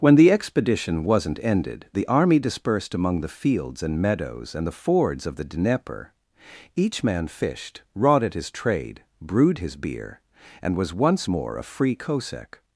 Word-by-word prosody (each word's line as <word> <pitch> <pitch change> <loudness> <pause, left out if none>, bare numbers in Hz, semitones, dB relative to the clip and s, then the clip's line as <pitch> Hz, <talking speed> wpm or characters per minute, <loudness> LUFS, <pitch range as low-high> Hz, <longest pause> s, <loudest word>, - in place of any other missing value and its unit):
When 145 -1 +10
the 165 +5 +11
expedition 120 - 0
wasn't 90 -6 +1
ended, 95 - -1
the 100 - -2
army 150 +5 +6
dispersed 115 -5 -3
among 90 -1 0
the 80 - -6
fields 65 -2 -2
and 80 +1 -2
meadows 100 -13 -3
and 80 +2 -3
the 85 - -4
fords 170 - 0
of - - -6
the - - -7
Dnieper; 105 +11 -3 0.6
each 195 0 -1
man 85 -9 0
fished, - - -7
wrought 140 -2 +5
at 110 - -1
his - - -7
trade, - - -4 0.2
brewed 125 - +3
his 75 -5 -8
beer, 70 - -9 0.4
and 90 - -1
was 90 -2 -3
once 160 - +2
more 90 -3 -3
a - - -7
free 130 -3 -1
Cossack. 140 0 -6
105 Hz, 170 wpm, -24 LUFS, -, 0.6 s, the